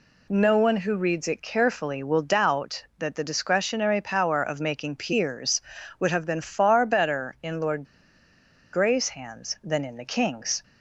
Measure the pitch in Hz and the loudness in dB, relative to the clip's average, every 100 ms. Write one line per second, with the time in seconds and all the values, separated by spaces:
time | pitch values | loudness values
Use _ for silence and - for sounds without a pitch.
0 | _ _ _ 202 214 214 226 220 185 202 | _ _ _ 2 4 6 4 2 -2 0
1 | 180 170 165 151 - 226 240 - 147 139 | 0 0 -2 -6 -2 2 2 0 -6 -6
2 | 135 160 147 202 190 143 - - - _ | 0 0 2 2 4 2 -2 -12 -14 _
3 | 156 151 151 151 - 190 190 220 208 208 | -6 -4 -4 -4 2 0 2 0 0 0
4 | - 190 175 151 - 143 156 147 147 143 | 0 0 2 2 0 -2 -2 -2 -6 -8
5 | - 233 156 117 135 - - - - - | -2 0 0 -2 -4 -4 -6 -18 -18 -2
6 | 180 175 160 160 - - 202 226 240 220 | 0 0 -2 -4 -4 2 4 6 4 2
7 | 160 139 127 - 160 160 156 151 139 _ | 2 0 -4 -8 -8 -2 -2 -2 -6 _
8 | _ _ _ _ _ _ _ 175 208 254 | _ _ _ _ _ _ _ 0 2 2
9 | - 139 123 113 - - - 156 135 120 | -2 -8 -14 -14 -10 -10 -2 -2 -2 -10
10 | 123 - 226 117 - - _ _ | -6 0 0 -2 -6 -6 _ _